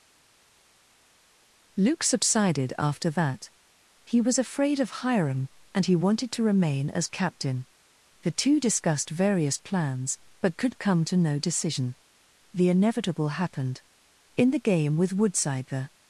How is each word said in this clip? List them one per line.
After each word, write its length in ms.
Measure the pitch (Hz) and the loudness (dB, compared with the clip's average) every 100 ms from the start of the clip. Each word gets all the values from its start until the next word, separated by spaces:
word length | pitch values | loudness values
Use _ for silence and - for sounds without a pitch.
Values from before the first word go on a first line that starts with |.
| _ _ _ _ _ _ _ _ _ _ _ _ _ _ _ _ _ - | _ _ _ _ _ _ _ _ _ _ _ _ _ _ _ _ _ 0
Luke 260 | 202 330 | 2 2
subsided 720 | - 226 - 226 196 143 131 - | 0 2 2 2 2 2 -2 -2
after 320 | 147 143 170 | -2 0 -2
that. 400 | 151 151 127 - _ _ _ _ _ | 0 -2 -4 -12 _ _ _ _ _
He 160 | - 240 | -2 0
was 180 | 240 254 | 2 0
afraid 420 | 240 - 285 285 | -2 -2 0 0
of 220 | 233 - | -4 -4
Hiram, 460 | 247 233 151 135 131 - - | -2 0 0 -2 -6 -10 -6
and 140 | 196 185 | -4 2
he 80 | |
wanted 380 | 175 185 220 247 | 2 2 0 -2
to 100 | - | -2
remain 480 | 220 196 165 139 143 | 2 2 2 0 -2
as 160 | - - | -4 -6
captain. 580 | - 185 - 139 127 127 _ _ _ _ _ | -4 -4 -4 -6 -6 -8 _ _ _ _ _
The 100 | 175 | -6
two 260 | - 269 294 | -2 2 2
discussed 500 | 240 - 175 147 - | 2 0 0 -2 -4
various 500 | 156 196 190 147 - | 0 0 2 0 -2
plans, 600 | - 190 147 131 131 - - - | -4 -2 -2 -2 -6 -8 -12 -2
but 160 | 190 - | -2 0
could 220 | 254 - | -4 -2
come 260 | 202 175 | 0 2
to 120 | 160 180 | 2 2
no 220 | 160 143 | 2 0
decision. 560 | 175 - 170 143 127 127 _ _ _ _ _ | -2 -4 -4 -4 -6 -8 _ _ _ _ _
The 180 | 180 180 | 0 2
inevitable 580 | 180 214 233 190 160 151 | 4 2 2 -4 -2 -2
happened. 540 | 147 180 - 131 131 _ _ _ _ _ - | -2 -4 -4 -6 -6 _ _ _ _ _ 2
In 140 | 247 | 2
the 100 | 277 | 2
game 360 | - 175 147 156 | 2 2 2 2
with 160 | 180 | 0
Woodside 540 | 190 214 - 151 131 131 | 2 0 0 -2 -4 -6
the 240 | 135 135 _ | -8 -8 _